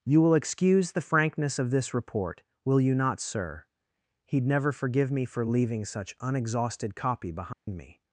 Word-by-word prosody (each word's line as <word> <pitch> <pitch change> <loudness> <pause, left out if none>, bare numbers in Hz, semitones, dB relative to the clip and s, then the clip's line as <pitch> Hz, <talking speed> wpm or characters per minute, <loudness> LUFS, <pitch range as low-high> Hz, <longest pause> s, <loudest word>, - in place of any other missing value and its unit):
(You 145 +6 +6
will 165 0 +7
excuse 185 +3 +3
the 180 -6 -3
frankness 155 -4 +2
of 125 -2 -1
this 130 -3 0
report, 110 -7 -4 0.2
will 135 0 +4
you 130 0 +3
not, 130 0 +1
sir?) - - -6 0.6
"He'd 135 -3 -1
never 145 +1 +2
forgive 135 +1 0
me 135 -2 0
for 120 0 -4
leaving 115 -1 0
such 100 -1 -8
unexhausted 120 -4 -3
copy 120 -9 -3
behind 95 +3 -10
me. 85 - -17
130 Hz, 170 wpm, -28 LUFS, 115-140 Hz, 0.6 s, will